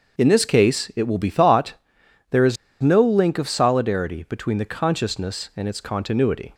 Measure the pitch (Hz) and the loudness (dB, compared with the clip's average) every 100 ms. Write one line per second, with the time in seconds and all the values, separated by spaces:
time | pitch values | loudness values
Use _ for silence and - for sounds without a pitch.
0 | _ - 131 220 - 127 104 - - - | _ 0 4 4 4 4 4 2 -8 -6
1 | 113 107 98 - 170 120 - - _ _ | -4 -2 -2 2 4 4 0 -16 _ _
2 | _ _ _ 127 127 123 _ _ 139 185 | _ _ _ 2 2 0 _ _ 2 4
3 | 240 202 180 165 139 - 123 127 113 95 | 4 2 2 -2 -6 0 2 2 0 -2
4 | 87 82 - - - 107 104 - 160 165 | -4 -8 -10 -8 -4 -4 -4 -4 -4 -2
5 | 110 - 92 - - - 101 - - 101 | -4 -6 -8 -8 -12 -8 -8 -8 -8 -8
6 | 98 117 127 80 - | -4 -2 0 -2 -8